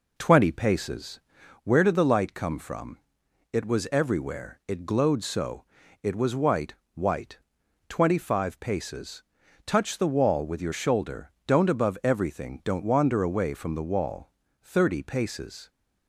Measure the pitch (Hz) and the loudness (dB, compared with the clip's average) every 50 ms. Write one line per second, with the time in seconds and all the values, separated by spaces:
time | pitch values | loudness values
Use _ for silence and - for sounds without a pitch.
0 | _ _ _ _ - - 170 147 104 82 - - 117 110 95 80 - - 67 58 | _ _ _ _ 6 8 8 8 8 6 2 2 2 2 2 2 -2 -6 -8 -8
1 | - - - - _ _ _ _ - - - _ _ 101 117 151 185 202 170 185 | -10 -14 -16 -18 _ _ _ _ -20 -20 -20 _ _ 4 4 6 6 4 4 4
2 | 170 139 120 107 95 92 _ - 104 87 80 71 - - - 55 58 60 - _ | 4 4 4 4 2 -2 _ -6 -4 -4 -4 -6 -8 -10 -10 -10 -10 -14 -16 _
3 | _ _ _ _ _ _ _ _ _ _ - 113 113 107 120 107 90 - - 139 | _ _ _ _ _ _ _ _ _ _ -4 -4 0 0 0 0 0 0 0 0
4 | 156 131 107 78 65 69 - 64 62 58 - _ _ - 98 87 87 - 107 117 | 0 2 0 -2 -2 -6 -8 -8 -12 -14 -18 _ _ -8 -8 -8 -4 -2 0 2
5 | 139 156 151 113 - - - 104 78 62 62 - _ _ _ _ - - - _ | 2 2 2 0 -4 -6 -4 -4 -4 -4 -6 -12 _ _ _ _ -20 -20 -20 _
6 | - 104 92 104 127 123 117 135 143 151 113 82 76 - - _ _ _ _ 80 | -4 -4 -2 0 -2 -2 0 0 2 2 2 0 -2 -8 -12 _ _ _ _ -2
7 | 87 98 85 71 - _ - _ _ _ _ _ _ _ _ _ _ _ - - | 0 0 0 -2 -6 _ -20 _ _ _ _ _ _ _ _ _ _ _ 0 0
8 | 165 165 180 170 - - 113 98 95 90 - _ - 123 104 82 - - 71 67 | 2 2 2 0 0 -2 -2 0 0 -2 -6 _ -6 -4 -4 -4 -4 -8 -12 -12
9 | - - - - _ _ _ _ _ _ _ _ _ - - 214 220 - - - | -12 -14 -16 -18 _ _ _ _ _ _ _ _ _ 0 0 0 2 0 -4 -2
10 | 190 160 135 139 135 107 85 73 76 76 85 82 90 82 76 - - 143 127 107 | -2 0 2 4 4 4 4 2 -2 -4 -4 -4 -4 -6 -4 -2 0 2 2 2
11 | - - 65 55 - - _ _ _ - 135 151 190 185 160 113 120 104 95 95 | 0 -4 -10 -12 -14 -18 _ _ _ 2 4 4 4 2 2 2 0 0 0 0
12 | - 127 131 104 95 76 - - 65 64 67 - _ 107 95 87 98 107 123 143 | 0 0 0 0 0 -4 -4 -8 -10 -10 -10 -8 _ -4 -4 -2 0 0 2 2
13 | 147 135 120 107 92 87 90 107 95 76 71 - - 87 78 80 80 82 95 98 | 2 2 2 2 0 0 0 0 -2 -2 -4 -6 -6 -4 -4 -4 -4 -2 -2 -2
14 | 82 62 50 50 - _ _ _ _ _ _ _ _ - - 180 185 160 92 73 | -2 -4 -6 -10 -14 _ _ _ _ _ _ _ _ -4 0 0 2 2 0 -4
15 | 67 - - 131 117 - - - 67 - - - - _ _ _ _ _ _ _ | -6 -6 -4 -4 -4 -4 -6 -10 -12 -12 -14 -20 -20 _ _ _ _ _ _ _
16 | _ | _